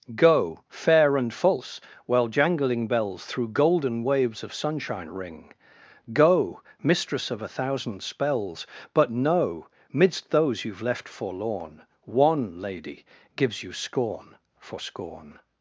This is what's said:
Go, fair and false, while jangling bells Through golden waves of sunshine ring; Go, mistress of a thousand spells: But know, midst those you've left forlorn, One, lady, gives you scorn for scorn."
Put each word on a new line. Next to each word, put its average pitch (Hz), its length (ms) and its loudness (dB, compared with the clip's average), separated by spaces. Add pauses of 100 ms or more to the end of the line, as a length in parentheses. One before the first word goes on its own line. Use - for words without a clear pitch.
(140)
Go, 127 540 4
fair 151 480 4
and 120 160 0
false, - 480 0 (240)
while 120 240 2
jangling 135 580 2
bells 107 400 -2
Through 120 220 -4
golden 135 560 2
waves 127 400 0
of 104 100 -12
sunshine 131 540 -6
ring; 85 440 -12 (600)
Go, 147 500 4 (180)
mistress 151 520 0
of 107 100 -6
a 98 60 -8
thousand 127 560 -4
spells: 117 600 -4 (300)
But 143 160 4
know, 123 560 0 (260)
midst 165 380 2
those 151 340 0
you've 104 180 -8
left 120 260 -4
forlorn, 92 760 -8 (200)
One, 123 580 0
lady, 90 440 -10 (300)
gives 127 300 -2
you 95 80 -12
scorn 101 640 -6 (240)
for - 200 -12
scorn." 82 600 -12 (220)